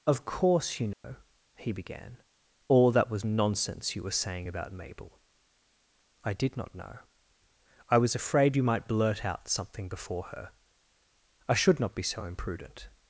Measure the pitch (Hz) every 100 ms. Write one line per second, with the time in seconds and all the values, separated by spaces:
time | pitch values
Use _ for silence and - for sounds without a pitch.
0 | - 139 - - 185 175 - - 110 -
1 | 123 131 _ _ _ - 123 98 85 -
2 | - 123 _ _ _ _ - 131 123 117
3 | 113 107 110 107 104 98 - - - 98
4 | 95 - 107 90 90 87 - 92 80 -
5 | - _ _ _ _ _ _ _ _ _
6 | _ _ 110 98 131 - - 92 92 113
7 | _ _ _ _ _ _ _ _ _ 120
8 | 120 - - 147 143 135 123 113 - 110
9 | 110 101 98 82 - - - - 92 92
10 | - 90 - - - _ _ _ _ _
11 | _ _ _ _ - 117 - 104 110 -
12 | - - 92 87 - 85 69 - - _